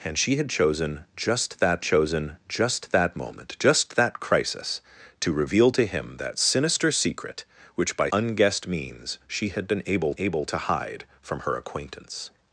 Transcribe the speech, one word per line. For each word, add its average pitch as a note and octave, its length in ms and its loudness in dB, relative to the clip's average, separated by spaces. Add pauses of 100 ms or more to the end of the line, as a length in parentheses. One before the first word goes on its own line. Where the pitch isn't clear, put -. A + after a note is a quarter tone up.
And D#2+ 140 -4
she C3+ 200 2
had C#3+ 120 -2
chosen D2+ 560 0 (100)
just - 440 -2
that F2 260 2
chosen D#2 640 2
just - 440 -2
that F2 260 2
moment, A#1 420 -8
just - 380 4
that A#2 240 0
crisis, - 600 0 (400)
to F2 120 2
reveal D#2+ 400 6
to B2+ 140 2
him C2 320 -6
that C2 200 -6
sinister D#3 540 2
secret - 520 -4 (300)
which - 220 0
by D2 160 2
unguessed G#2 560 2
means B1+ 580 -6
she - 240 -4
had F#2+ 160 -4
been G2+ 200 0
able E2 320 0
able E2+ 280 -2
to - 140 -4
hide A#1+ 460 -4 (180)
from C#2+ 180 -6
her C#2 160 -2
acquaintance. - 760 -12 (240)